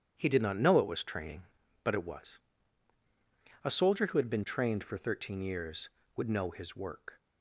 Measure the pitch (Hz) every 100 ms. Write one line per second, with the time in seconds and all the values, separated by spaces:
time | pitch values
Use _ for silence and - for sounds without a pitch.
0 | _ _ 151 127 110 98 147 170 87 85
1 | - 82 78 92 90 _ _ _ - 104
2 | 85 71 - - _ _ _ _ _ _
3 | _ _ _ _ - - 139 - 185 202
4 | 208 156 120 107 101 - 120 104 - 98
5 | - 104 - 95 95 92 82 78 - _
6 | _ - 117 104 90 - 87 - 95 -
7 | - - _ _